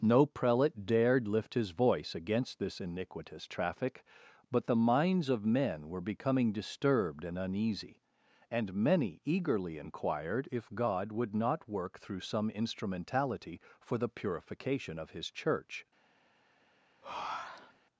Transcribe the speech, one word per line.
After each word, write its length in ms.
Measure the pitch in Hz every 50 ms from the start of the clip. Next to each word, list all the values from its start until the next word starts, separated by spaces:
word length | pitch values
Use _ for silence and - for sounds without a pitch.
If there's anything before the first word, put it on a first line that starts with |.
| 110
No 220 | 107 117 131 147
prelate 600 | 143 _ - - 123 120 123 139 156 - 107 98
dared 400 | 95 113 113 117 120 127 131 117
lift 260 | 101 104 110 104 - -
his 160 | 123 113 95
voice 460 | 87 101 127 123 95 76 78 - -
against 420 | 87 80 92 104 117 131 - -
this 240 | _ 104 95 - -
iniquitous 640 | 101 87 85 90 92 _ - 95 80 - - - -
traffic; 580 | - - - 90 87 85 - 127 131 _ - _ _ - - - - - _ _ _
but 160 | 123 123 -
the 100 | - 123
minds 540 | 113 113 117 120 139 165 185 185 185 151 131
of 160 | 131 107 101
men 440 | 110 117 135 143 110 82 76 76 78
were 120 | 90 92
becoming 500 | 87 107 101 - - 135 131 131 123 113
disturbed 720 | 101 107 101 - - - - 139 139 120 98 82 71 76 87
and 140 | 85 87
uneasy, 640 | 90 95 92 95 101 110 113 104 95 - - - _ _ _ _ _ _ _ _ _ _ _
and 240 | 117 120 113 95 92
many 480 | 98 110 139 185 175 131 95 78 - _
eagerly 520 | 143 165 196 175 165 120 101 90 87 80
inquired 720 | 73 71 80 - - - 92 78 76 76 82 101 127 139 -
if 220 | 127 117 - - 107
God 380 | 104 120 113 95 90 101 110
would 240 | 107 110 120 104 101
not 340 | 107 113 120 147 165 - -
work 300 | 104 98 87 95 - -
through 220 | - - 101 92
some 280 | - - - 110 104 110
instrumentality 1120 | - 104 113 107 - - - 98 95 87 85 - - 131 143 135 107 87 - 87 82 - - - - _
for 200 | - - 131 110
the 100 | 120 113
purification 880 | _ - - 104 87 78 - - 98 _ - 127 139 135 - - 80
of 140 | 80 80 -
His 180 | - 85 80 -
church. 560 | _ - - 160 135 78 - - - - - _ _ _ _ _ _ _ _ _ _ _ _ _ _ _ _ _ _ _ _ _ _ _ - - - - - - - - - - - - - - _ _ _ _ _